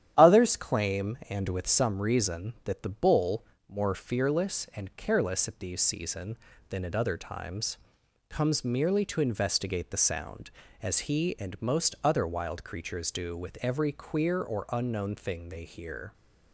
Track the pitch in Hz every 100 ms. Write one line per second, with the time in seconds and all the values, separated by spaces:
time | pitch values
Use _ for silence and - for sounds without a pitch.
0 | _ - 165 208 240 - - 117 104 98
1 | 101 117 - 101 95 90 - - 120 98
2 | 104 123 95 82 101 - - 95 101 101
3 | 185 131 87 107 - _ - 101 101 92
4 | - 123 135 151 190 - - - 98 -
5 | - 214 92 92 - - 92 90 - 87
6 | 82 - 92 113 - - - 95 90 101
7 | 123 85 - 92 87 95 - - - _
8 | _ _ _ - 151 151 123 123 160 202
9 | 202 - 139 107 98 - 95 90 85 -
10 | - 78 - - - - - - 98 -
11 | - 147 170 - 95 95 113 156 - -
12 | 143 147 85 85 85 82 - 92 - 90
13 | 82 - 87 85 90 - 123 131 151 143
14 | - 156 165 180 - 107 - 120 123 110
15 | 98 104 - 85 85 85 82 - 82 62
16 | 95 - - _ -